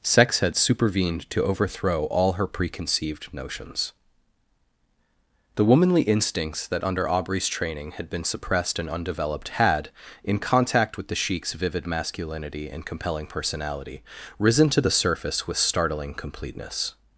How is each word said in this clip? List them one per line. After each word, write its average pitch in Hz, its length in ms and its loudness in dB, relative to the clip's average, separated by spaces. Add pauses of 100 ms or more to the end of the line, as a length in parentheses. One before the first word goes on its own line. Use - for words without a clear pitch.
Sex - 360 6
had 87 180 2
supervened 92 720 2
to - 140 0
overthrow 92 600 0
all 92 280 2
her 92 140 0
preconceived - 840 -4
notions. - 640 -6 (1600)
The 107 100 4
womanly 170 360 6
instincts 98 640 0
that 87 180 -4
under 92 240 0
Aubrey's 90 400 0
training 78 440 -4
had - 180 -10
been 85 140 -4
suppressed - 560 -2
and 82 100 -6
undeveloped 78 600 -4
had, 80 400 2 (340)
in 101 160 0
contact 123 600 2
with - 120 -10
the 87 80 -4
Sheik's - 360 -2
vivid 82 320 -2
masculinity 78 840 -4
and - 160 -8
compelling 78 420 -4
personality, 71 760 -6 (360)
risen 117 300 8
to 143 120 4
the - 100 2
surface - 560 0
with - 100 -4
startling 76 580 0
completeness. - 800 -8 (240)